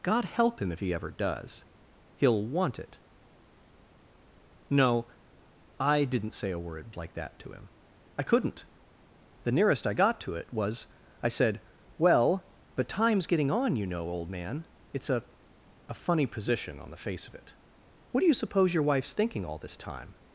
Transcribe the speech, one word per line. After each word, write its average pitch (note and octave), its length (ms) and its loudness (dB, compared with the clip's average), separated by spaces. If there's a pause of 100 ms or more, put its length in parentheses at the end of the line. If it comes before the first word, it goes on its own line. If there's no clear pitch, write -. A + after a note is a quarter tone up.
God A3+ 220 2
help A#3 360 2
him F#2+ 100 0
if E2 80 -6
he F2+ 140 0
ever E2 180 -4
does... - 540 -4 (520)
He'll A2+ 280 4
want C#3+ 320 -2
it. - 220 -14 (1700)
"No, B2 380 4 (720)
I D3 260 4
didn't B2 300 -2
say G2 160 -2
a F2 80 -4
word E2+ 360 -10
like E2 180 -8
that - 260 -8
to - 120 -12
him. - 200 -16 (440)
I - 60 -2
couldn't. G#3 440 0 (760)
The A#2+ 100 0
nearest D#3+ 360 4
I G#2 80 0
got G3+ 260 2
to E2+ 140 -6
it - 180 -8
was G#2+ 360 -2 (340)
I B2 80 0
said, A2 320 0 (340)
'Well, D#3+ 540 4 (240)
but B2 140 -2
time's G#3+ 400 2
getting D3+ 240 2
on, A3+ 240 0
you G2+ 100 0
know, F2 240 -2
old E2+ 220 -4
man. F#2 360 -6 (280)
It's - 160 -4
a B2 160 0 (640)
a G#2 40 -6
funny D#3+ 320 2
position G#2 540 -4
on D2 100 -14
the D#2+ 140 -14
face F#2+ 240 -6
of - 60 -18
it. - 220 -20 (560)
What C4+ 100 2
do F#4+ 60 6
you D4 60 6
suppose F#3+ 400 2
your D#3 100 2
wife's C#3 280 2
thinking G#3 320 -2
all D#2 140 -6
this - 180 -8
time?' - 400 -12 (200)